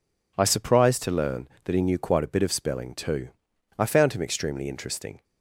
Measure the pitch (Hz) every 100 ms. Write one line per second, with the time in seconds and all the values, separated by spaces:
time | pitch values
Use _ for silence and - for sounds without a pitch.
0 | _ _ _ - 98 110 - 123 123 123
1 | - 87 71 64 64 _ - 90 92 90
2 | - 85 73 95 92 - 76 65 62 -
3 | - 73 64 _ _ _ _ - 110 156
4 | 147 110 73 - 78 69 69 67 - -
5 | - - _ _